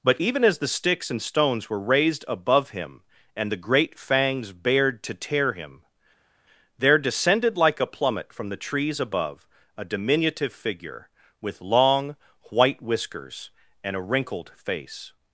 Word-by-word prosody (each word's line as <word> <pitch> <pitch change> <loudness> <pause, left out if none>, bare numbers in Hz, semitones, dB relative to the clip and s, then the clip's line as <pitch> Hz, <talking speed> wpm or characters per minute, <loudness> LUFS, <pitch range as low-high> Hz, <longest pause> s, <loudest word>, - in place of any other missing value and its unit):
But 130 -1 +4
even 240 +9 +1
as 200 -8 +6
the 140 - -3
sticks 180 +2 0
and 120 -3 -4
stones 130 -1 0
were 105 -2 -4
raised 140 +8 +2
above 135 +10 +2
him 80 -9 -10 0.3
and 110 -1 -3
the 110 - -2
great 130 - +1
fangs 135 -5 0
bared 125 +6 +1
to - - -6
tear 145 -2 0
him, 75 -6 -14 1.0
there 145 +4 +7
descended 195 - +2
like 160 -2 +4
a - - +2
plummet - - -3
from 100 - -9
the 100 - -7
trees 145 +1 -3
above - - -4 0.3
a - - -9
diminutive 145 +3 0
figure 85 -4 -8 0.3
with - - -8
long, 135 +8 +3 0.3
white 130 +3 +3
whiskers 110 - -6 0.3
and 100 -1 -4
a 95 - -4
wrinkled 130 +7 -3
face. 440 -4 -8
135 Hz, 155 wpm, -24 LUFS, 110-150 Hz, 1.0 s, there